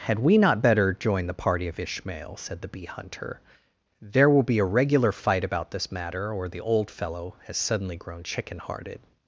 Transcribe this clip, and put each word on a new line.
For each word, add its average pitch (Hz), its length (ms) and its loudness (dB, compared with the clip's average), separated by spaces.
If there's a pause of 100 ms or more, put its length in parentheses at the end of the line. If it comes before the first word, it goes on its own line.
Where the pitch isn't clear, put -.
"Had 107 140 0
we 160 180 6
not 156 240 4
better 104 320 4
join 95 340 0
the 90 60 -4
party 90 340 0
of 82 120 -6
Ishmael?" - 580 -8
said - 240 -10
the 92 60 -10
bee 92 180 -12
hunter. - 540 -12 (600)
"There 131 280 4
will 143 140 8
be 117 140 2
a 104 80 4
regular 123 460 4
fight 95 320 0
about 92 280 -4
this - 200 -6
matter, 92 420 -6
or 92 160 -4
the 92 100 -10
old 110 300 2
fellow 87 460 -6 (100)
has 87 120 -8
suddenly 95 400 -2
grown 87 260 -12
chicken - 360 -8
hearted." - 420 -10 (260)